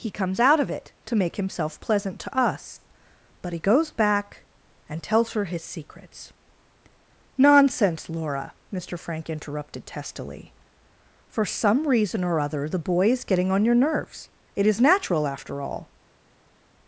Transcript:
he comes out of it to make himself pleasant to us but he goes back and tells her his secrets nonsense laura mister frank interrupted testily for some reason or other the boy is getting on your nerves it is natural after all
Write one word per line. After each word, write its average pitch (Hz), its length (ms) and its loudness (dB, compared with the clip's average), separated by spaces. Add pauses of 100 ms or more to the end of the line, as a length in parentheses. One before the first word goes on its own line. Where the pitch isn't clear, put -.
he 226 80 -4
comes 190 300 -4
out 277 200 4
of 208 120 -2
it - 220 -8 (120)
to - 100 -4
make 185 200 2
himself 185 440 -4
pleasant 202 420 -2
to - 180 -4
us 190 400 -2 (640)
but 175 100 -6
he 170 60 -6
goes 262 320 2
back 208 540 -2 (440)
and 160 140 -8
tells 226 300 2
her 214 100 0
his 170 220 -6
secrets - 680 -16 (1040)
nonsense 269 720 6
laura 156 440 -4 (180)
mister 175 260 -6
frank 160 320 -8
interrupted 147 560 -8
testily - 680 -12 (760)
for 214 180 -2
some 240 400 0
reason 220 380 2
or 170 160 0
other 147 300 -2
the 180 100 -2
boy 180 320 2
is 254 140 -2
getting 185 260 0
on 202 140 2
your 240 100 4
nerves 254 540 0 (260)
it 202 120 2
is 214 120 2
natural 233 480 2
after 139 340 -6
all 139 300 -8 (960)